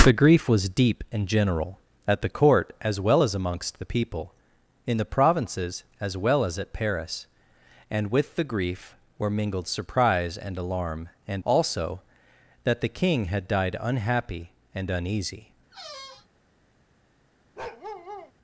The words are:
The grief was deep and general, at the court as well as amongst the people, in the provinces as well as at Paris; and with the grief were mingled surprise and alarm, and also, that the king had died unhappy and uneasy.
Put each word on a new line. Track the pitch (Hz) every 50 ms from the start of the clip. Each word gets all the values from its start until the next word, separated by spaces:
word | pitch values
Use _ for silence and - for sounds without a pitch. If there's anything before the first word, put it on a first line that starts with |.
| -
The | 143 117
grief | 107 139 156 170 160 - -
was | 117 104 92
deep | 95 - - 127 117 92 _ - _
and | - 107 101
general, | 92 110 107 104 98 87 80 80 87 95 - _ _ _ _ _
at | - 104 - -
the | 95
court | _ - 143 147 131 95 85 - - _
as | - 110 104 98
well | 92 104 127 165
as | 156 113 95
amongst | 98 92 90 87 80 - - - _
the | -
people, | - - 120 117 - - 82 78 - _ _ _ _ _ _ _ _ _ _ _
in | - 120
the | 110 107
provinces | - - - 131 156 175 170 117 - - 98 90 87 90 - - _ _ _
as | 104 101 92
well | 95 95 117 143 143 117
as | 90 85
at | 98 98 -
Paris; | - - 117 107 98 85 80 - - - - _ _ _ _ _ _ _ _ _ - - _ _
and | 110 107 104 98
with | 110 139 147 - -
the | - 160
grief | 131 117 101 90 87 90 - - - - _ _ _ _ _
were | 104 104
mingled | 104 107 107 104 95 92 87
surprise | - - - 98 - - 127 123 117 95 90 87 85 85
and | - - 98 92
alarm, | 90 87 90 92 92 87 82 78 80 82 85 _ _ _
and | - 98 98 -
also, | - 123 156 160 - - 104 82 85 90 90 _ _ _ _ _ _ _ _ _ _ _ _
that | _ 127 120 -
the | - 113
king | - - 180 185 165 123 104
had | 82 101 101 92 -
died | 107 98 95 92 90 -
unhappy | - 117 131 127 98 113 123 123 - - 90 82 85 - _ _ _ _ _
and | 98 95 90
uneasy. | 92 90 87 90 107 107 90 - - - 107 _ _ _ _ _ _ 784 698 622 587 539 539 539 539 - _ _ _ _ _ _ _ _ _ _ _ _ _ _ _ _ _ _ _ _ _ _ _ _ _ _ _ - 480 466 - 240 311 427 415 349 330 370 415 392 330 285 _ _